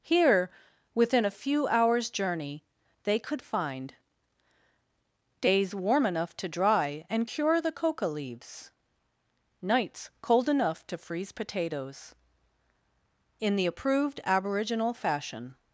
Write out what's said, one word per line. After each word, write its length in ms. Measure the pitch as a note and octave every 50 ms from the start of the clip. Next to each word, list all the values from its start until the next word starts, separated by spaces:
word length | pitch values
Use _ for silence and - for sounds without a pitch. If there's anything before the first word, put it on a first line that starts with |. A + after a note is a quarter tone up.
Here, 480 | _ - E4 F4 E4+ D4 G#3 F3+ F3+ F3+ - - - _ _ _ _ _ _
within 300 | A3+ A#3 A#3 C4 B3 A3
a 120 | G3+ G3+
few 300 | - - C4+ C#4+ D4 D4
hours' 420 | - - A#3 A#3 A#3 A#3 A#3+ A3+ -
journey, 560 | - - G3 F#3 F3 D#3+ D3 C#3+ C#3+ D3+ _ _ _ _ _ _ _ _ _
they 160 | G3+ G#3 A#3
could 220 | - - D4 B3+
find 520 | - - - G3 E3 C#3+ C3 C3 C3 C3+ - _ _ _ _ _ _ _ _ _ _ _ _ _ _ _ _ _ _ _ _ _ _ _ _ _ _ _ _ _
days 340 | - F#3 F#3+ G3 G3 F3+ G#3
warm 300 | G3 F3+ G3+ B3 D4 C4+
enough 300 | G3 F3 D#3+ E3+ - -
to 120 | - - F3+
dry 560 | D#3 E3+ F#3 G#3 A3 F#3 D3+ D3 C#3+ D3+ - _
and 180 | A3+ A3+ A#3
cure 360 | A#3 - - D4 D#4 E4 E4
the 100 | D4+ E4
coca 360 | D#4+ - - D#4+ D#4+ - -
leaves; 640 | E3 D3+ D3+ C#3+ B2+ A#2 B2 - - - - - - _ _ _ _ _ _ _ _ _ _ _ _ _ _ _ _ _ _
nights 480 | - F#3 A3 B3+ G#3 - - - - - _ _
cold 260 | - - A#3 B3 B3
enough 400 | D4 D4 C#4 A#3 D#3+ D#3+ - _
to 100 | - F#3
freeze 340 | E3 - - E3+ E3+ G3 -
potatoes 840 | - - G#3+ - - G3+ E3+ E3 D#3 C#3+ C3+ C3+ C3+ - - - - _ _ _ _ _ _ _ _ _ _ _ _ _ _ _ _ _ _ _ _ _ _ _ _ _
in 160 | A3 G#3 G3+
the 100 | G3+ F#3
approved 540 | E3+ E3+ - - C4+ C4+ C#4 C#4+ C#4+ C#4 - -
aboriginal 680 | - F#3+ F#3+ F#3+ G3+ G3 G3+ A3 G#3+ A#3 A3+ A3 A#3 A#3
fashion. 640 | - - F#3 D3+ D3 - - - A#2 A#2+ C3 C3 _ _ _